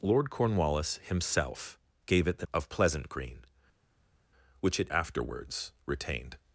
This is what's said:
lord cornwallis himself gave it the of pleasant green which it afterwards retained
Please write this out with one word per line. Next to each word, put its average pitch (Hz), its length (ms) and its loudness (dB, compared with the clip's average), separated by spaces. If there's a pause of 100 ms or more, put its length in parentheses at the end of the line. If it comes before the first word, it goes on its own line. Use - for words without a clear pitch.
lord 135 280 4
cornwallis 80 640 2
himself - 800 -2 (300)
gave 90 200 4
it 87 120 -2
the - 140 -8
of 80 160 -2
pleasant 80 400 2
green 64 340 -10 (1200)
which 92 180 2
it 92 140 0
afterwards 62 840 -4 (120)
retained 69 520 -6 (160)